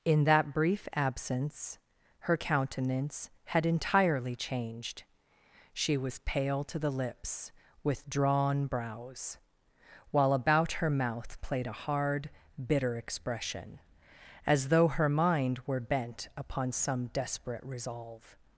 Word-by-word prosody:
In 155 -2 +5
that 155 -1 +6
brief 165 +8 +1
absence 135 0 -2 0.5
her 170 - +5
countenance 135 -3 -1 0.2
had 165 -1 +2
entirely 165 -6 +3
changed. 120 -2 -5 0.7
She 150 -3 +2
was 130 -1 -5
pale 140 0 -1
to 160 - -6
the 150 -1 +1
lips, 130 -3 -5 0.3
with 145 0 -1
drawn 140 0 +2
brows, 120 0 -6 0.7
while 140 -2 +5
about 155 +5 +4
her 160 - 0
mouth 120 -5 -2
played 125 -3 -3
a 115 - -6
hard, 145 +3 -1 0.3
bitter 125 -4 +1
expression, 115 - -6 0.7
as 140 -2 +4
though 165 +1 +8
her 150 0 +2
mind 145 -5 +3
were 130 -2 -1
bent 120 -1 -3
upon 135 -2 -4
some 125 -1 0
desperate 125 -2 -4
resolve. 120 -3 -9
140 Hz, 120 wpm, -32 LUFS, 125-150 Hz, 0.7 s, though